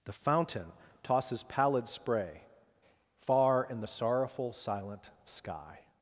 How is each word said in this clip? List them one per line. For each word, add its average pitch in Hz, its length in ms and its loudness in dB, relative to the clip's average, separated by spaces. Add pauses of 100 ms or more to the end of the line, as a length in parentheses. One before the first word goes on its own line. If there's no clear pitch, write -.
The - 80 -10
fountain 147 600 -2 (300)
tosses 127 420 0
pallid 135 440 2
spray 98 540 -4 (840)
Far 131 380 6
in 117 160 -6
the 107 60 -6
sorrowful, 123 680 0
silent 101 580 -6 (140)
sky. - 640 -12 (140)